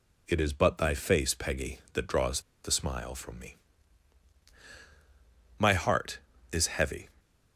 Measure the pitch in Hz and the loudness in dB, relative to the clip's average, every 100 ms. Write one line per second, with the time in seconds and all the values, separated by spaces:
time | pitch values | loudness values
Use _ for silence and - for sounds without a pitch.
0 | _ _ - 80 78 73 90 - 80 76 | _ _ -2 0 0 4 4 4 0 0
1 | - 85 67 - - 69 64 - - - | 2 2 2 -2 -4 -4 -6 -10 -8 -8
2 | 67 71 64 65 - _ - - 78 62 | -2 0 0 -4 -10 _ -4 -2 -2 -6
3 | 60 64 - 58 - - _ _ _ _ | -8 -10 -12 -14 -16 -20 _ _ _ _
4 | _ _ _ _ _ - - - - - | _ _ _ _ _ -20 -20 -20 -20 -20
5 | _ - - _ _ - 107 95 - 76 | _ -20 -20 _ _ 2 4 4 2 0
6 | - - _ _ - 82 - - 76 - | -2 -14 _ _ -6 -2 -2 0 -2 -2
7 | - _ _ _ _ | -14 _ _ _ _